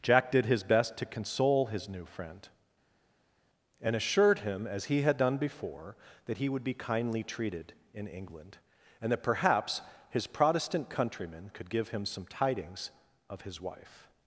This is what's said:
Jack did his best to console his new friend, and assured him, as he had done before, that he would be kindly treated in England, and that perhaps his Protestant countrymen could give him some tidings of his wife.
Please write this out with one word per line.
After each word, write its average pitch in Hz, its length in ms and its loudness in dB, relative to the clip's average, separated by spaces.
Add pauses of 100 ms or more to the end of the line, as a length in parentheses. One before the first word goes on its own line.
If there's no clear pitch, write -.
Jack 123 300 6
did 127 140 4
his 110 180 2
best 113 340 4
to - 80 -4
console 131 600 0
his 107 200 -6
new 92 180 -8
friend, 82 440 -12 (1300)
and 113 140 0
assured 196 460 4
him, 104 260 -4
as 101 180 -4
he 143 180 2
had 143 160 4
done 131 200 2
before, 92 600 -6 (280)
that 113 120 -4
he 139 120 -2
would 135 140 -2
be 127 100 -2
kindly 113 500 -2
treated 95 500 -6 (200)
in 104 140 -10
England, 87 520 -14 (420)
and 113 100 -2
that 117 120 0
perhaps 120 580 2 (280)
his - 180 -2
Protestant 156 640 2
countrymen 95 640 -4
could 90 160 -12
give 113 200 0
him 101 160 -4
some 95 200 -8
tidings 98 680 -2 (380)
of 98 140 -12
his 87 180 -10
wife. - 480 -12 (180)